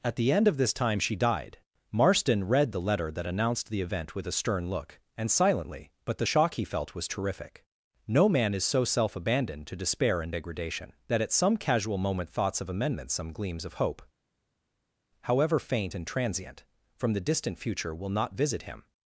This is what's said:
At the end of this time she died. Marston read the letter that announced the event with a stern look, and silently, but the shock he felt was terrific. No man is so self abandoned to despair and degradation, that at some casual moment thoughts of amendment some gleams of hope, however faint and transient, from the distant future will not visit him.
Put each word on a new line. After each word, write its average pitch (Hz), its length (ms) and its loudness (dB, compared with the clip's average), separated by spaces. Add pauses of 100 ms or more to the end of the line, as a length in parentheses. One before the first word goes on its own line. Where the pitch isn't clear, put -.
At 117 120 -2
the 117 160 4
end 208 160 6
of 165 100 4
this 127 160 2
time 110 260 0
she 107 160 0
died. 92 440 -2 (320)
Marston 113 560 4
read 131 240 4
the 92 100 -2
letter 87 300 0
that 85 160 -6
announced 113 420 -2
the 107 120 -2
event 87 340 -4
with 92 100 -4
a 90 60 -4
stern 92 360 -2
look, 90 320 -6 (160)
and 113 140 -4
silently, 92 640 0 (140)
but 113 120 -2
the 117 80 0
shock 160 300 2
he 113 100 -4
felt 78 320 -4
was 85 100 -6
terrific. - 600 -6 (420)
No 151 220 6
man 113 240 4
is 95 100 0
so 127 220 2
self 110 320 0
abandoned 90 500 -2
to - 80 -8
despair 92 460 0
and 82 100 -4
degradation, 82 640 -6 (140)
that 110 160 2
at 107 100 -2
some 214 240 2
casual 110 400 0
moment 92 320 0
thoughts 98 320 -2
of 90 80 -6
amendment 104 420 -4
some 80 220 -6
gleams 85 320 -6
of 85 100 -10
hope, 95 280 -2 (1160)
however 147 400 2
faint 101 340 -2
and 87 140 -4
transient, 98 580 -4 (300)
from 113 180 0
the 101 80 2
distant 113 380 -2
future 90 360 -4
will 90 140 -6
not 104 240 0
visit 120 300 -2
him. 55 220 -14 (200)